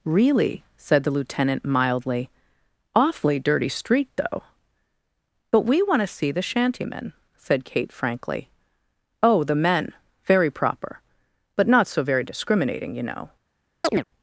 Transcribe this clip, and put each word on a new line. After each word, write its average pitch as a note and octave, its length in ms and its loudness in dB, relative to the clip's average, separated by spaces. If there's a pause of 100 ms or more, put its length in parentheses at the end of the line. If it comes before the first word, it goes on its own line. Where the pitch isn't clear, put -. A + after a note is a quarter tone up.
"Really," G#3+ 600 2 (140)
said D3 260 2
the C#3+ 80 0
lieutenant, C3+ 520 -2
mildly, B2+ 680 0 (640)
"awfully A3 420 2
dirty C#3 300 0
street, B3+ 480 -2
though." - 280 -6 (1040)
"But A3 120 4
we C#4+ 200 2
want F#4 180 0
to G#3 60 0
see C#3+ 260 -4
the E3+ 100 -4
shantymen," - 720 -4 (240)
said C3+ 300 -2
Kate, - 260 -4
frankly. - 580 -6 (720)
"Oh, A3 220 4
the D3 120 0
men! E3 360 0 (320)
Very F#3 260 4
proper, - 500 -4 (540)
but G3 140 2
not A#3+ 180 4
so - 160 -4
very C3 220 0
discriminating, - 720 -4
you B2 60 -6
know." - 280 -8 (920)